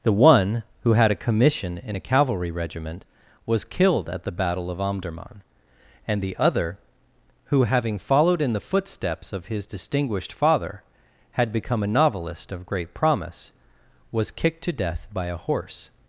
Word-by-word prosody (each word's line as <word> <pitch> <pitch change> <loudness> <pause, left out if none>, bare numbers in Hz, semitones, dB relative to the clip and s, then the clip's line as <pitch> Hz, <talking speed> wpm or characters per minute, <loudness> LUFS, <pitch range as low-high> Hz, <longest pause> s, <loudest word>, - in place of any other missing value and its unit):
The 115 - +4
one, 115 -2 +7 0.2
who 115 - +5
had 110 -1 +6
a 100 - -4
commission 110 - +2
in 105 - -6
a 95 - -4
cavalry 125 -10 +2
regiment, 85 0 -7 0.4
was 115 -1 +1
killed 180 - +2
at 85 0 -7
the - - -4
Battle 90 0 -2
of 90 - -7
Omdurman, 100 -1 -5 0.7
and 105 -2 0
the 95 -1 -4
other, 85 +4 +1 0.7
who 135 -3 +4
having 115 -4 0
followed 155 - +3
in 130 -6 +1
the 105 - -2
footsteps 105 - -3
of 95 -2 -7
his 105 -4 -5
distinguished 105 +1 -3
father, - - +1 0.5
had 120 -3 0
become 115 -1 -1
a 105 +1 -1
novelist 95 - +1
of 90 -1 -9
great 90 -4 -5
promise, 145 - 0 0.6
was 110 -2 +1
kicked 165 0 -2
to 175 - -1
death 85 - -4
by 95 -4 -4
a 90 0 -5
horse. 85 - -5
105 Hz, 165 wpm, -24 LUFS, 90-125 Hz, 0.7 s, one